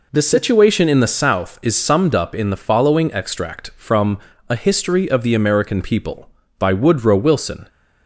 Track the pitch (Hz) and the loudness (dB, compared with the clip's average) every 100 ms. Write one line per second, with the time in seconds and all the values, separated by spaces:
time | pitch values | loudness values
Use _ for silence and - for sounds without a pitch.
0 | _ 147 147 233 - 226 214 - 165 139 | _ -4 0 0 2 4 4 4 2 2
1 | 113 - 143 98 87 - 120 - - 151 | 2 0 0 -2 -6 -6 -4 -4 0 0
2 | 185 104 85 113 101 95 - 110 143 156 | 2 0 -2 -4 -4 -4 -2 2 2 2
3 | 160 98 - - 82 - - - - 107 | 0 -4 -8 -8 -10 -10 -18 -20 -2 0
4 | 104 101 - _ _ 120 202 196 - 180 | 0 -4 -10 _ _ -2 -2 -2 -2 -2
5 | 190 131 117 113 104 104 101 101 - 110 | 0 -2 0 0 2 0 0 -4 -2 -4
6 | 78 - - _ _ _ 95 95 143 156 | -4 -14 -18 _ _ _ -2 2 2 2
7 | 113 98 135 147 - - - _ _ _ | 2 2 2 0 -4 -14 -18 _ _ _